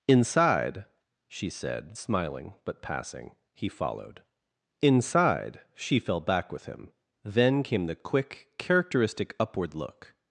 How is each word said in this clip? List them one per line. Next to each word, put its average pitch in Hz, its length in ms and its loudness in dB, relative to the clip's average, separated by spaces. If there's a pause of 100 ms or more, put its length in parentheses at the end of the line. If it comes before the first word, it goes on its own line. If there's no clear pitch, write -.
"Inside," 117 760 4 (420)
she - 220 -8
said, 65 480 -8
smiling 85 600 -4 (100)
but - 180 -8
passing. - 500 -10 (200)
He 101 160 -6
followed. 55 540 -8 (580)
Inside 127 800 2 (140)
she - 240 -2
fell 85 220 -2
back 90 320 -2
with 71 140 -12
him. - 260 -16 (320)
Then 123 400 2
came 92 220 0
the 82 100 -6
quick, - 600 -6
characteristic 135 800 0
upward 87 340 -2
look. - 400 -12 (160)